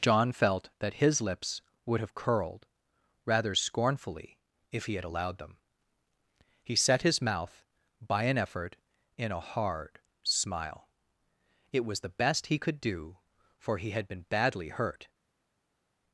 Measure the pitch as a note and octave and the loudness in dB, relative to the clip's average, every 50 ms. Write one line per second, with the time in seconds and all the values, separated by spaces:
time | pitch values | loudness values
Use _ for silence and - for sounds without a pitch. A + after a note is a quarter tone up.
0 | - B2 A2 G#2+ A#2 B2 B2+ - - G2+ F#2+ F#2 - - _ _ - G#2 - - | 6 6 6 6 4 2 2 4 4 4 4 2 -4 -10 _ _ -6 -4 2 4
1 | C#3+ D3+ D3+ - A#2 G2 F2+ - - - - - _ _ _ _ _ A#2 A#2 A2 | 4 4 4 4 0 -2 -2 -4 -6 -8 -8 -8 _ _ _ _ _ -2 0 0
2 | A2 - _ - - B2+ A#2+ G#2+ F2 D#2+ - - - _ _ _ _ _ _ _ | 0 -4 _ -4 0 2 2 2 0 -2 -8 -12 -18 _ _ _ _ _ _ _
3 | _ _ _ _ _ A2+ A2 A2+ A2 G#2+ F#2 - - - - A2+ A#2 B2+ C#3+ C3 | _ _ _ _ _ 2 2 2 2 2 0 0 -2 0 0 2 2 2 2 0
4 | - - D#2+ D#2 - - _ _ _ _ _ _ _ _ - A2+ - - G#2 F#2 | -4 -8 -8 -8 -12 -16 _ _ _ _ _ _ _ _ -8 -6 -4 -4 -4 -4
5 | F2+ E2+ E2 E2+ F2 F2+ F2+ - - E2+ - _ _ _ _ _ _ _ _ _ | -4 -4 -4 -2 -2 -2 -4 -8 -12 -16 -16 _ _ _ _ _ _ _ _ _
6 | _ _ _ _ _ _ _ _ _ _ _ _ _ - A#2+ - - - C3 C3 | _ _ _ _ _ _ _ _ _ _ _ _ _ -2 0 2 4 4 4 6
7 | - E3+ D#3+ - C3 A2+ G2+ E2+ E2+ - - - _ _ _ _ _ _ _ _ | 4 2 2 4 0 0 0 0 -4 -6 -10 -20 _ _ _ _ _ _ _ _
8 | A2+ - G2 G#2 A2+ B2 C3+ B2 G2 - - F2+ E2+ G2 - _ _ _ _ _ | -4 -2 0 2 2 2 2 2 0 0 -4 -8 -8 -8 -10 _ _ _ _ _
9 | _ _ _ - A#2+ A2 F#2+ F2 - - - A#2 G#2+ F#2+ E2 D#2 D2+ - _ - | _ _ _ -6 -4 -4 -4 -4 -6 -4 -2 -2 0 0 -2 -4 -6 -10 _ -20
10 | _ _ _ _ _ - - - - G#2+ F2+ E2 D#2+ D2+ - - - _ _ _ | _ _ _ _ _ -2 0 0 0 -2 -2 -4 -4 -6 -10 -12 -18 _ _ _
11 | _ _ _ _ _ _ _ _ _ _ _ _ _ _ - C3 A#2 A2 G2+ - | _ _ _ _ _ _ _ _ _ _ _ _ _ _ 0 0 0 0 -4 -4
12 | - F2+ - - A#2+ C3+ D3+ - - - D#3 D3 - E3+ D#3 C#3+ - A#2 F#2+ E2+ | -6 -8 -2 2 2 2 2 0 0 0 -2 0 0 -2 -4 0 -2 -2 -2 -2
13 | D2+ D#2+ F#2+ - _ _ _ _ _ _ _ _ - - A2 F#2+ F#2+ A2 G2 A2+ | -8 -12 -14 -20 _ _ _ _ _ _ _ _ -4 -4 -4 -2 -4 -4 -4 -4
14 | G#2 - G2+ F2+ F2 _ - G#2 A#2 C3 B2 G2 E2+ D2+ - - A#2+ F#2+ - - | -4 -4 -10 -12 -6 _ 0 2 2 2 0 -2 -8 -6 -4 -2 -2 -2 -2 -8
15 | - _ _ _ _ _ _ _ _ _ _ _ _ _ _ _ _ _ _ _ | -18 _ _ _ _ _ _ _ _ _ _ _ _ _ _ _ _ _ _ _
16 | _ _ | _ _